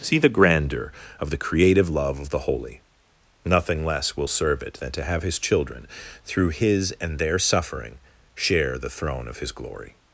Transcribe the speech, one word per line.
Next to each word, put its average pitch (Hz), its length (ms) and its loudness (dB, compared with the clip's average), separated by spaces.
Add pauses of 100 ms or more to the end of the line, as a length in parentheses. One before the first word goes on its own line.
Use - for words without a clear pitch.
See - 160 0
the 151 120 6
grandeur 78 640 4 (280)
of 73 100 -6
the 73 80 -4
creative 92 520 4
love 71 300 -2
of 71 100 -10
the 71 160 -4
Holy! 60 360 -4 (640)
nothing 85 400 2
less 78 320 -2
will 71 120 -2
serve 73 360 0
it - 180 -10
than 67 120 -8
to 71 120 -8
have 82 200 -2
his 87 160 -2
children, 67 480 -2 (360)
through 92 260 0
his 95 440 0
and 80 260 -6
their 80 180 0
suffering, 64 640 0 (340)
share 67 460 0
the 65 100 -6
throne 64 380 -6
of 57 120 -12
his - 120 -6
glory! - 440 -14 (180)